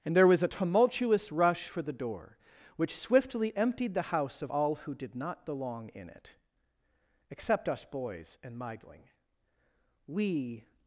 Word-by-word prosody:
and 160 +2 -2
there 185 0 +10
was 180 -1 +7
a - - +5
tumultuous 210 +3 +3
rush 175 +2 +3
for 170 - -6
the 150 - -6
door 115 - -9 0.4
which 165 -1 -1
swiftly 240 -4 +2
emptied 235 0 0
the 185 -3 -2
house 150 -5 -2
of - - -7
all 150 +1 +1
who 145 -1 -9
did 130 -1 -11
not 155 +8 -7
belong 125 -7 -7
in 95 -4 -15
it - - -20 1.0
except - - -1
us - - -4
boys 105 - -9
and 120 -2 -13
Meidling. 115 -3 -12 1.0
We 145 - -3
160 Hz, 155 wpm, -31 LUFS, 125-200 Hz, 1.0 s, there